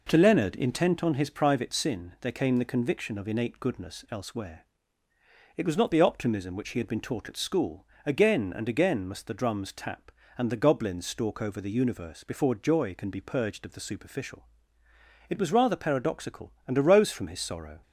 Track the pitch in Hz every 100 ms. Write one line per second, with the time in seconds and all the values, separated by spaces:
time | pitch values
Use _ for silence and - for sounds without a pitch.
0 | - 160 196 196 95 - 123 - 175 170
1 | 165 135 143 - 147 143 139 - 165 98
2 | 87 - 123 - 135 123 120 127 120 -
3 | - 101 98 110 120 - 123 - 87 -
4 | - 107 - 117 95 82 _ _ _ _
5 | _ _ _ _ _ - 170 156 233 160
6 | 185 - 123 104 92 92 - 123 113 110
7 | - 117 - - - 190 104 78 _ _
8 | 147 139 214 190 95 85 110 113 185 123
9 | 92 101 - 104 123 104 95 - - -
10 | - _ _ - 123 113 147 139 107 90
11 | - - 110 - 107 101 98 113 127 104
12 | 85 - - - 143 110 - 160 113 87
13 | 101 95 - 139 107 - 95 - - 101
14 | - - 127 - _ _ _ _ _ _
15 | - _ _ - 170 220 254 185 160 135
16 | 156 - - - 85 _ - 131 143 202
17 | 208 - 90 87 - 85 76 78 _